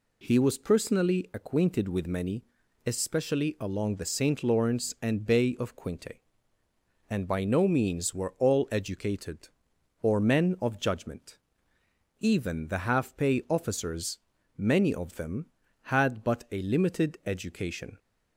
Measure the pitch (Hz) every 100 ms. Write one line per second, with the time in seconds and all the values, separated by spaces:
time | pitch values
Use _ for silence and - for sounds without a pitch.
0 | _ _ - 120 135 - - 214 - 196
1 | 180 185 - - - 143 180 - 98 90
2 | 85 87 90 110 _ _ _ _ - 120
3 | - 160 - 143 151 151 104 98 104 98
4 | - - 135 147 120 113 113 120 - -
5 | 113 107 107 117 127 120 120 - - 85
6 | - - _ _ _ _ _ _ _ _
7 | _ 107 92 95 98 135 190 160 101 85
8 | 90 92 95 _ 127 139 - 107 101 92
9 | 104 101 - 78 - _ _ _ _ _
10 | 113 107 107 143 180 185 120 104 107 90
11 | - 69 - - _ _ _ _ _ _
12 | _ _ 220 202 117 82 78 95 98 127
13 | - - 143 131 - 165 - - 87 82
14 | 87 - _ _ _ - 101 165 185 98
15 | 85 - 80 104 170 _ _ _ - 131
16 | 135 113 117 117 - 98 95 139 185 180
17 | 160 - - 95 87 - 90 - - 101
18 | _ _ _